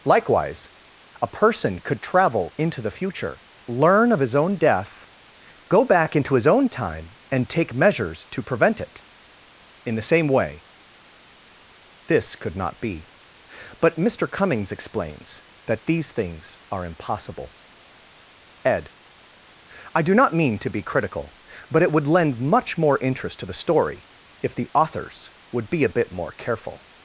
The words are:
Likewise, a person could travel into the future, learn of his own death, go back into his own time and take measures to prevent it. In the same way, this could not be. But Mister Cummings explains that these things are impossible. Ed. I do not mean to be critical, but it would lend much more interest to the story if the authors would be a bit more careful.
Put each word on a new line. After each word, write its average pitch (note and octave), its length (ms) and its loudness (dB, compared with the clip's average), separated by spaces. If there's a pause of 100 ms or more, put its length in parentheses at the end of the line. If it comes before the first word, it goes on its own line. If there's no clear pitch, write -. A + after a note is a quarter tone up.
Likewise, G#2+ 640 2 (500)
a A#2 60 -2
person E3 520 0
could - 220 -6
travel B2 560 0
into D#3 240 -4
the G#2+ 160 -6
future, A2+ 420 -6 (280)
learn F3+ 440 4
of G3 80 2
his B2 160 0
own F3 220 2
death, G#2+ 480 0 (640)
go G#3+ 160 6
back F3 300 2
into C#3 180 2
his B2 140 4
own A#3+ 220 6
time E2 500 -8 (100)
and B2+ 180 0
take - 260 -2
measures A#2+ 560 0
to - 120 -6
prevent C3+ 400 0
it. - 240 -12 (840)
In A2+ 100 -4
the A2 160 -2
same E3 180 4
way, E2+ 340 0 (1400)
this C#3 280 0
could - 200 -8
not F#2 240 -6
be. F2+ 300 -8 (680)
But D#3+ 200 2
Mister F#3+ 260 0
Cummings C3 460 -2
explains - 720 -8 (240)
that A2 180 -2
these E3 260 -2
things E2+ 460 -8 (140)
are F#2 140 -6
impossible. E2+ 680 -10 (1080)
Ed. F#2 260 0 (1040)
I E3 80 2
do F3+ 140 2
not A#3+ 180 4
mean C#3 260 0
to - 120 -6
be G#2 100 -4
critical, F#2 540 -4 (340)
but D#3+ 140 4
it D#3 80 2
would D3 160 2
lend D3+ 320 2
much D#3+ 360 0
more D3+ 260 2
interest C3 380 -4
to - 60 -8
the F#2 160 -8
story C3 460 0 (340)
if - 140 -4
the A#2+ 180 -6
authors - 580 -2 (200)
would A#2 180 -4
be D#3+ 140 0
a A2 120 0
bit A#2 160 0
more F2 200 -8
careful. - 560 -8 (160)